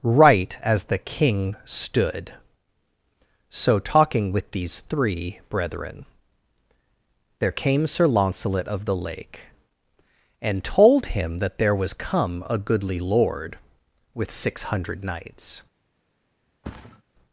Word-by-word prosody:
Right 120 Hz, -5 st, +5 dB
as 110 Hz, -3 st, +2 dB
the -, -, -2 dB
King 100 Hz, -, -2 dB
stood -, -, -1 dB, 1.2 s
so -, -, +3 dB
talking 120 Hz, -4 st, +2 dB
with 105 Hz, -1 st, -5 dB
these 90 Hz, -3 st, +1 dB
three 100 Hz, -, -4 dB
brethren -, -, -7 dB, 1.3 s
there -, -, -1 dB
came 140 Hz, +3 st, -1 dB
Sir 165 Hz, +3 st, +4 dB
Launcelot 95 Hz, -, 0 dB
of 105 Hz, 0 st, -7 dB
the 100 Hz, -3 st, -1 dB
Lake 90 Hz, -2 st, -11 dB, 1.0 s
and 100 Hz, -3 st, -4 dB
told 240 Hz, +6 st, +5 dB
him 85 Hz, -5 st, -6 dB
that 95 Hz, 0 st, -5 dB
there 105 Hz, -2 st, +2 dB
was 95 Hz, -1 st, +1 dB
come 85 Hz, 0 st, -4 dB
a 115 Hz, -, -1 dB
goodly 100 Hz, -4 st, -3 dB
lord 105 Hz, +6 st, -2 dB, 0.6 s
with -, -, -6 dB
six -, -, +6 dB
hundred 90 Hz, +1 st, -6 dB
knights. 85 Hz, -4 st, -4 dB
100 Hz, 110 wpm, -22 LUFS, 95-120 Hz, 1.3 s, six